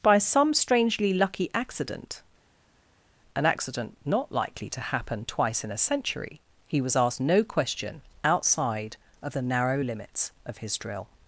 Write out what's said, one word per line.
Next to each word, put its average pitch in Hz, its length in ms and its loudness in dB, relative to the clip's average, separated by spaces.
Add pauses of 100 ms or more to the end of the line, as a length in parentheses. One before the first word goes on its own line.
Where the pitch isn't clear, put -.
By 208 140 8
some 285 380 4
strangely 226 580 2
lucky 190 400 0
accident, - 680 -6 (1120)
an 143 80 0
accident 127 480 -2 (140)
not - 260 0
likely - 380 -4
to 113 100 -8
happen 117 440 -4
twice - 380 -2
in 107 80 -6
a 104 60 -4
century, - 640 -4 (260)
he 143 140 0
was 131 160 0
asked 123 240 2
no 175 220 6
question 107 580 -4 (240)
outside 120 720 0 (240)
of 143 140 -8
the 135 100 -2
narrow 127 400 0
limits 117 500 -6 (140)
of - 140 -8
his 110 180 -6
drill. 101 320 -6 (200)